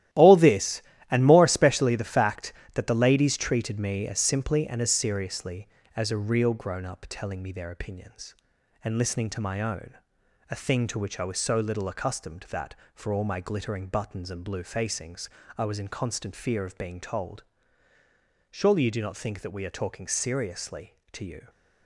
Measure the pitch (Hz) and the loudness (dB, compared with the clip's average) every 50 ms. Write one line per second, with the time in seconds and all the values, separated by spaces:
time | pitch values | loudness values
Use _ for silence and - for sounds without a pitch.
0 | _ _ _ 143 156 185 196 175 165 147 104 95 - - - - - - - _ | _ _ _ 10 12 12 12 12 10 6 6 4 -2 -4 -6 -8 -12 -20 -20 _
1 | - _ 131 123 127 139 156 175 175 - - - 156 139 - - 135 123 120 107 | -6 _ 2 4 8 10 10 10 10 8 6 4 4 4 4 4 2 2 2 0
2 | 113 - - 131 110 104 - - - - - - - - - - - - 120 113 | -2 0 2 2 2 2 0 -4 -12 -14 -14 -16 -20 -6 -6 -4 -2 0 2 4
3 | 123 127 139 135 147 143 - - - - 131 120 110 - 104 104 101 101 98 98 | 6 6 6 6 4 2 2 -2 -2 0 0 0 0 -2 -6 -4 -4 -4 -4 -4
4 | 104 - - - - - 143 139 135 - 151 151 151 - 120 117 120 117 - - | -4 -4 -4 -2 0 0 0 -2 0 0 0 0 0 -2 -2 -2 0 0 0 0
5 | - 110 101 98 95 92 - - - - 87 92 - _ _ _ _ _ _ 113 | 0 -2 -2 -2 -4 -4 -8 -8 -8 -10 -10 -12 -14 _ _ _ _ _ _ -4
6 | 113 95 113 107 101 107 117 117 120 120 117 113 - 101 90 92 92 92 92 _ | -4 -2 -2 -2 0 0 2 4 4 2 2 0 -6 -6 -6 -6 -6 -8 -10 _
7 | - - - - - 101 98 92 92 95 92 92 87 85 87 _ - - 95 92 | -14 -16 -10 -8 -8 -8 -6 -8 -8 -8 -8 -8 -10 -10 -10 _ -10 -10 -10 -14
8 | 85 - _ - - - - _ _ _ _ _ _ _ _ _ - 113 110 117 | -16 -20 _ -18 -18 -18 -18 _ _ _ _ _ _ _ _ _ -6 -2 0 0
9 | 120 - - 127 113 107 - 120 107 95 95 98 107 113 104 - - - - - | 0 0 0 -2 -4 -4 -4 -4 -4 -4 -4 -4 -4 -4 -4 -6 -10 -16 -20 -20
10 | _ _ _ _ _ _ _ _ _ _ 135 - - - 135 123 120 107 - 113 | _ _ _ _ _ _ _ _ _ _ -10 -8 -2 0 0 0 0 -2 -2 -4
11 | 101 98 - - 92 95 92 - - - 120 113 110 107 107 107 98 92 - - | -6 -6 -6 -8 -8 -6 -6 -6 -2 0 0 0 0 -2 -4 -4 -4 -6 -6 -4
12 | - 135 120 - - 80 78 92 - - - 85 71 - - - - _ _ - | -6 -6 -6 -6 -12 -14 -16 -16 -14 -8 -8 -8 -8 -10 -14 -20 -20 _ _ -10
13 | - 107 104 101 104 104 95 90 90 - 107 101 - - 104 92 95 92 - 107 | -6 -4 -2 -2 -2 -4 -4 -6 -6 -6 -6 -6 -6 -6 -8 -8 -6 -4 -4 -4
14 | 98 - - 98 90 95 90 85 90 104 98 92 85 - - 113 117 104 - - | -4 -4 -10 -12 -10 -10 -10 -10 -8 -6 -8 -8 -8 -6 -4 -4 -4 -4 -6 -8
15 | 80 82 87 - - - - - - - - - 113 107 104 104 98 98 - - | -10 -14 -14 -14 -16 -16 -16 -20 -20 -16 -8 -6 -6 -4 -4 -6 -8 -8 -6 -6
16 | 135 120 - - - 101 - - - 131 117 104 95 92 - _ 98 87 90 90 | -6 -6 -6 -8 -10 -10 -12 -8 -4 -4 -2 -2 -4 -6 -8 _ -12 -10 -10 -12
17 | - - - 107 92 87 104 - _ _ _ _ _ _ _ _ _ _ _ _ | -10 -6 -6 -6 -6 -6 -12 -18 _ _ _ _ _ _ _ _ _ _ _ _
18 | _ _ _ _ _ _ _ _ _ _ - - - 202 208 175 135 117 104 117 | _ _ _ _ _ _ _ _ _ _ -8 2 4 4 4 4 2 2 0 -2
19 | 104 101 - - - 117 104 95 - 92 98 101 95 90 - - 107 95 - - | -4 -4 -6 -6 -8 -8 -8 -6 -10 -10 -8 -6 -8 -8 -6 -6 -6 -6 -6 -10
20 | 92 - - - - 123 123 139 120 92 87 - - - - 76 - - _ _ | -8 -6 -6 -4 -2 -4 -4 -4 -4 -6 -8 -10 -12 -12 -12 -14 -14 -16 _ _
21 | _ _ - - 104 87 78 - - - _ _ _ _ _ _ _ | _ _ -14 -12 -12 -12 -12 -16 -20 -20 _ _ _ _ _ _ _